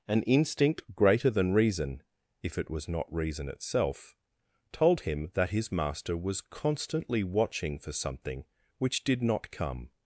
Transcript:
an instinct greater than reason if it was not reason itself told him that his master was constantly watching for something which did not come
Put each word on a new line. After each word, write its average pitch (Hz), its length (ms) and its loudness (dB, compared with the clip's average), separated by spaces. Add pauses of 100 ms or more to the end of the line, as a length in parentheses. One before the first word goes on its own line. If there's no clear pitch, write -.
an 107 160 2
instinct 143 600 2 (120)
greater 107 340 6
than 95 240 2
reason 87 480 2 (400)
if - 160 -6
it 90 120 -4
was 78 180 -6
not 82 260 -4
reason 78 360 -4
itself - 680 -4 (560)
told 170 300 4
him 76 320 -4
that 92 180 0
his 110 200 -2
master 80 460 -2
was 92 240 -4
constantly 147 840 -2
watching 90 540 -2
for 76 140 -10
something 67 540 -6 (340)
which - 240 -2
did 127 180 0
not 113 300 0
come 64 400 -6 (140)